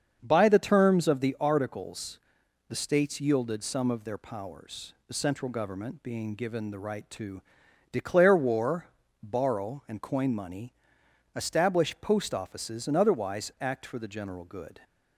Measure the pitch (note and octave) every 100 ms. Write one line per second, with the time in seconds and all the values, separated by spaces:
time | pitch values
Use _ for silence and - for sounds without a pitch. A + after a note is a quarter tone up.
0 | _ _ A#2 D#3+ G#3+ G3+ - G3+ F#3+ F#3
1 | D#3+ C3+ C3+ C3 D3 D3+ B2+ G#2 F2+ -
2 | - - _ _ _ _ _ A2+ - D3
3 | C#3+ - C#3+ C#3 A#2 G#2+ - C3+ B2 A#2
4 | G#2+ G#2 - A2 G2 D2+ - - - _
5 | _ - D3 C3+ B2+ A#2 G2+ F#2+ A2+ C#3+
6 | B2 A#2 A2 G#2 A#2 A2+ G#2+ G2+ G#2 G#2+
7 | - - G#2 F#2+ _ _ _ _ _ C3
8 | - F3+ F#3 F#3 C3 A2+ A#2+ E3+ - _
9 | _ _ G#2+ A#2+ C3+ G#2 G2+ C#3 - G#2
10 | - C3+ C3+ G#2+ F#2 F2+ A#2+ _ _ _
11 | _ _ _ - - D#3+ F#3+ F3 D3+ -
12 | - G#3 - G2+ F#2 - - A2+ C3 D3+
13 | G#3+ C#3+ F#2+ G#2 - _ C3+ C3 - B2
14 | G#2+ G#2+ G2 F2+ F2 G2 D#2+ - _ _
15 | _